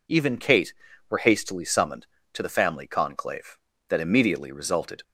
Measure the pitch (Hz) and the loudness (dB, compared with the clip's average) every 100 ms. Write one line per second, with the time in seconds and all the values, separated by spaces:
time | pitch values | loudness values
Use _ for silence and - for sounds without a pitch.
0 | - 160 139 120 - 113 - - - - | 0 0 0 -2 4 4 4 -12 -20 -20
1 | _ 101 117 104 - 92 80 - 82 64 | _ 2 4 4 0 -10 -2 0 0 -6
2 | _ _ _ - 90 - 92 76 69 - | _ _ _ -10 -4 0 0 -2 -6 -4
3 | 73 69 - 69 - - _ _ _ 85 | -4 -6 -10 -10 -14 -20 _ _ _ -2
4 | 82 120 113 73 69 71 76 87 76 - | 4 4 4 0 -8 -10 -2 -2 -2 -16
5 | - | -18